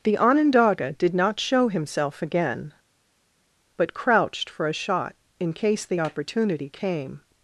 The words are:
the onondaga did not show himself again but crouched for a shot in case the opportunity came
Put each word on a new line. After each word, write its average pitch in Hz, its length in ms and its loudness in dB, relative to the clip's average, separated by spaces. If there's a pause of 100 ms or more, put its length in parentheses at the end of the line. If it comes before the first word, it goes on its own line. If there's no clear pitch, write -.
the 208 140 2
onondaga 233 760 4
did 175 200 0
not 190 260 0
show 254 280 2
himself 151 540 -4
again 151 520 -2 (1000)
but 170 180 -2
crouched - 560 2
for - 180 -4
a 156 60 -2
shot 175 420 -4 (240)
in 165 140 -4
case 214 320 -2
the 175 160 -4
opportunity 156 720 -4
came 147 520 -6 (240)